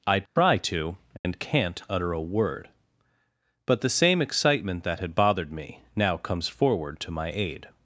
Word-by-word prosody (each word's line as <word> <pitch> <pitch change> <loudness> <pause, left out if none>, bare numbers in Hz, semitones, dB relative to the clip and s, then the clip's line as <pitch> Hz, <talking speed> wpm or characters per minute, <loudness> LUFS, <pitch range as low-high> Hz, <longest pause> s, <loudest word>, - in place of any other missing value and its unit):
I - - +5
try - - +4
to 85 +2 -3 0.2
and 90 0 -6
can't 85 0 0
utter 90 -3 -1
a 80 -1 -3
word, 100 +8 -2 1.0
but 125 -3 +2
the 130 - +1
same 170 +8 +5
excitement 130 - +1
that 85 -1 -3
had 90 -3 -6
bothered 100 -6 +3
me 80 -2 -12
now 100 -5 +2
comes 85 0 -3
forward 80 - 0
to - - -6
my 80 +1 -5
aid. 100 -4 -5
90 Hz, 170 wpm, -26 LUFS, 85-105 Hz, 1.0 s, I